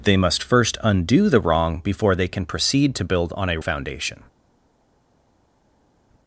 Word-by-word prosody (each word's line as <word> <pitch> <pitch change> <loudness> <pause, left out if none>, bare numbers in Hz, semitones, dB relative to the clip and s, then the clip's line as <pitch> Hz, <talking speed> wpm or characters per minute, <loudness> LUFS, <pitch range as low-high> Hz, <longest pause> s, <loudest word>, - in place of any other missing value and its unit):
They 100 -2 +4
must 90 -4 +1
first 125 -2 +2
undo 105 - +3
the - - +5
wrong 80 0 0
before 100 0 0
they 90 0 -1
can 95 +1 -7
proceed 140 +6 +1
to 100 - -4
build 85 -2 -2
on 95 -2 -4
a 80 -2 -2
foundation. - - -6
95 Hz, 145 wpm, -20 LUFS, 85-110 Hz, -, the